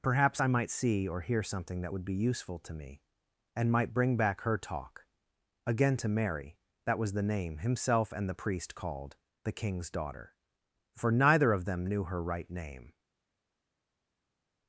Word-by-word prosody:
Perhaps 140 +2 +4
I 135 - +4
might 120 -3 +2
see 105 -6 +1
or 90 0 -4
hear 110 +3 0
something 90 -2 -5
that 90 +2 -6
would 95 -2 -6
be 95 0 -3
useful 105 -5 -1
to 80 - -12
me, 70 -2 -13 0.5
and 115 0 +2
might 120 -1 +2
bring 125 0 +4
back 105 -4 +2
her 110 -3 +1
talk - - -9 0.6
again 135 +3 +3
to 115 - -2
Mary" 85 -9 -2 0.3
that - - +1
was 105 -3 -1
the 105 - 0
name 95 -7 -2
himself 115 0 +2
and 100 -2 -3
the 95 - -4
priest 90 -1 -4
called 70 0 -8 0.3
the - - -2
king's 90 -6 -5
daughter, 75 -7 -7 0.6
for 115 -1 +1
neither 140 0 +8
of 90 -3 0
them 90 -2 -3
knew 100 0 0
her 90 -1 -4
right 85 0 -5
name. 70 -9 -11
100 Hz, 170 wpm, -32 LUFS, 90-115 Hz, 0.6 s, neither